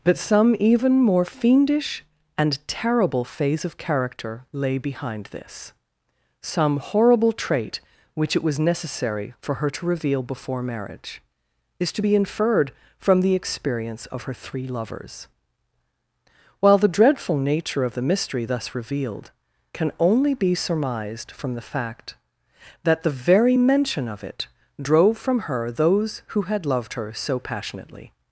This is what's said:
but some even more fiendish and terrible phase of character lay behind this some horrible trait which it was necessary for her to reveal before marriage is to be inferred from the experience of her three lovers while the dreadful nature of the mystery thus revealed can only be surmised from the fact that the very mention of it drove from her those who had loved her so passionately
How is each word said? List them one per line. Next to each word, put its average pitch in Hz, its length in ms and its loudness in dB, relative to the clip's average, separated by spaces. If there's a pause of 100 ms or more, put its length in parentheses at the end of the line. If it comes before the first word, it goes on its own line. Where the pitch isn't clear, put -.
but 175 140 4
some 220 420 4
even 233 340 4
more 208 320 4
fiendish 277 760 2 (340)
and 151 300 0
terrible 214 560 0
phase 147 420 -2
of 170 120 -8
character 127 720 -4
lay 135 260 -2
behind 123 500 -6
this - 460 -14 (680)
some 147 340 0
horrible 226 540 4
trait 139 480 -4 (360)
which 156 200 -2
it 170 80 2
was 151 160 0
necessary 123 800 -2
for - 160 -4
her 143 140 -2
to 143 160 -8
reveal 147 380 -2
before 127 400 -6
marriage 117 580 -10 (580)
is 175 120 -4
to - 100 -4
be 208 160 2
inferred 202 560 0 (260)
from 185 240 4
the 190 140 2
experience 113 720 -6
of - 160 -8
her 131 100 -6
three 131 340 -8
lovers - 600 -10 (1300)
while 202 180 8
the 202 100 4
dreadful 196 500 4
nature 143 460 0
of 120 100 -2
the 123 80 -2
mystery 135 440 -2
thus 120 300 -6
revealed 120 560 -6 (420)
can 160 280 -2
only 247 340 4
be 180 200 0
surmised 123 760 -4
from 127 240 -6
the 120 60 -6
fact - 540 -8 (680)
that 160 180 2
the 165 80 0
very 185 460 4
mention 254 520 2
of 104 160 -8
it - 240 -12 (340)
drove 165 360 4
from 254 240 -2
her 120 300 -4
those 190 560 0
who 202 160 -2
had 185 220 -4
loved 127 280 -2
her 107 200 -6
so 127 260 -4
passionately 104 720 -10 (200)